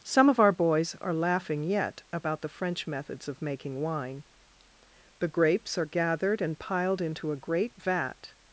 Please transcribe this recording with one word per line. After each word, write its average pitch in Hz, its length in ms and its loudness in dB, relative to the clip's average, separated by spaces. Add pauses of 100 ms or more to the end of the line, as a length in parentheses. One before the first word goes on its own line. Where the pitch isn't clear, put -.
Some 262 260 6
of 269 120 6
our 202 140 8
boys 165 480 2
are 180 120 -2
laughing 160 500 -2
yet 170 400 -2 (100)
about 156 280 -4
the 151 80 -6
French - 380 -6
methods 139 400 -8
of 139 140 -8
making 139 400 -6
wine. 143 420 -6 (960)
The 175 80 0
grapes 165 500 2
are 170 80 -2
gathered 170 560 0
and 160 160 -2
piled 185 440 -2
into 160 300 -4
a 147 60 -4
great 170 400 -2
vat. 170 560 -4 (200)